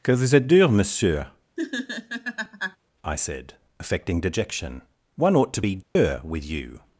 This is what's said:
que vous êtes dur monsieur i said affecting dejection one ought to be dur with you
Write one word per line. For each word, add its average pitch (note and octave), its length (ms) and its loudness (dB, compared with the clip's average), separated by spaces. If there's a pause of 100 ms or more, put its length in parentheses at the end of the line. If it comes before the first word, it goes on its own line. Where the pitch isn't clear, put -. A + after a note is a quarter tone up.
que C3 120 4
vous B2+ 180 2
êtes C#3 140 6
dur F3+ 200 8
monsieur G2 600 2 (1800)
i D2+ 120 -6
said C2+ 400 -8 (220)
affecting E2+ 440 -4
dejection E2 600 -4 (360)
one F#3 180 2
ought - 200 2
to G2+ 60 -2
be G2 160 0
dur F#2 480 0
with D#2+ 220 -6
you C2 360 -8 (200)